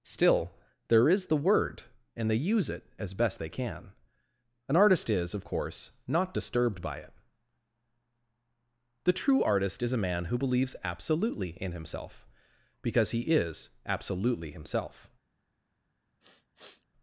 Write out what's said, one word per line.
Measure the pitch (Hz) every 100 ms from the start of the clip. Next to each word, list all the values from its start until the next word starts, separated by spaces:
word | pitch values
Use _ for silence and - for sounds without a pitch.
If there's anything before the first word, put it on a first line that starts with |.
Still, | - - 175 95 87 - _ _ _
there | 113 131
is | 190 -
the | 151
word, | 160 196 80 - - - _
and | - 110
they | 113 165
use | 226 156
it | 85 _ -
as | 95
best | 98 117 -
they | 82
can. | - 123 82 92 - _ _ _ _ _ _ -
An |
artist | 156 208 180 -
is, | 98 87
of | 101
course, | - 85 78 - - _ -
not | 156 185
disturbed | - - 123 123 90
by | 80 69
it. | - - _ _ _ _ _ _ _ _ _ _ _ _ _ _ _ _ _ _
The | -
true | 180 - 269
artist | 151 101 98 -
is | 120
a | 123 92
man | 87 85
who | 123
believes | 135 127 127 -
absolutely | 90 87 - 160 226 - 92 80
in | 92
himself, | 87 80 - 80 - - _ _ _ _ _
because | 117 120 110
he | 117
is | - 160 85 78 - _
absolutely | - 95 - 92 113 98 80
himself. | 78 73 117 90 - - _ _ _ _ _ _ _ _ _ _ _ - _ _ _ - - _ _